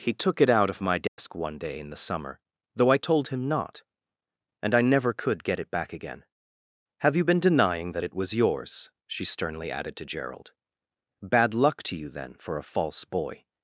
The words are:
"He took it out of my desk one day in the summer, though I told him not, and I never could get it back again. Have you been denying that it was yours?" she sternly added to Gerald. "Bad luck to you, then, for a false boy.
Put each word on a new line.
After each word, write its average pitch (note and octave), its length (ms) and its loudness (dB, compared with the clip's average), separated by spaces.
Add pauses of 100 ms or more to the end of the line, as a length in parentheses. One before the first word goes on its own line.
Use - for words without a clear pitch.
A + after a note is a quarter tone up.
"He A#2 120 -2
took - 280 0
it C3 80 8
out G#2 220 6
of F#2+ 160 -4
my F2+ 100 2
desk - 380 -6
one D#2 240 -6
day D2 200 -6
in D2 120 -10
the D2 120 -6
summer, D2 360 -6 (340)
though B2 160 4
I C3+ 80 6
told D3+ 300 0
him B2+ 200 -4
not, C#3 360 -4 (760)
and A2 140 0
I A#2+ 80 6
never B2+ 320 2
could G#2+ 300 -4
get F2+ 160 -2
it E2+ 100 -8
back E2+ 240 -4
again. D2+ 320 -12 (760)
Have D3 140 4
you F3 80 4
been F3 160 4
denying F#2+ 520 4
that E2+ 140 -2
it - 100 -6
was F#2+ 200 -4
yours?" G2 560 0 (160)
she - 200 -8
sternly D#2+ 440 -6
added C#2+ 280 -6
to D#2+ 80 -10
Gerald. C2+ 480 -10 (680)
"Bad A2+ 320 2
luck C3+ 300 2
to F2+ 140 -6
you, D2+ 100 -10
then, C2 280 -12
for - 200 -8
a C#2+ 80 -6
false D#2+ 400 -4
boy. D2 400 -6 (200)